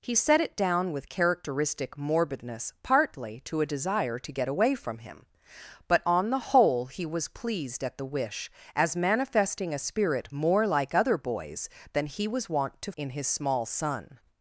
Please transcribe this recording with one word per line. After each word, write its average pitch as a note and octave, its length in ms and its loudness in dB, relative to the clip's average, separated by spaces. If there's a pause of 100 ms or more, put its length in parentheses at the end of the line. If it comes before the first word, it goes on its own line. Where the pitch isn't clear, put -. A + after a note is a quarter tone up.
He A#3+ 120 -2
set D#4 260 6
it - 140 -4
down F3+ 360 0
with C#3+ 180 -6
characteristic D3+ 840 0
morbidness C#3+ 840 -2
partly C3+ 600 0
to D#3 200 -2
a D3+ 60 2
desire D3 500 -2
to - 140 -10
get B2+ 160 -2
away G3 260 2
from A#2 240 -6
him; - 300 -16 (600)
but F3 200 4
on F3+ 240 2
the B3+ 180 -4
whole C#3 380 6
he E3+ 180 -6
was D#3+ 220 -4
pleased E3 560 -6
at B2+ 160 -6
the C3+ 60 -4
wish, C3 440 -6 (260)
as D#3+ 200 2
manifesting F#3+ 800 0
a - 40 -4
spirit D#3+ 520 0
more E3+ 340 2
like D3+ 300 0
other G#3 240 4
boys E2 500 -6 (240)
than D3 140 0
he G#3 200 -4
was A3+ 220 -4
wont C#3+ 320 -2
to G3+ 160 -8
in C#3 140 -6
his C3+ 180 -6
small C3+ 360 0
son. C3+ 540 -6 (220)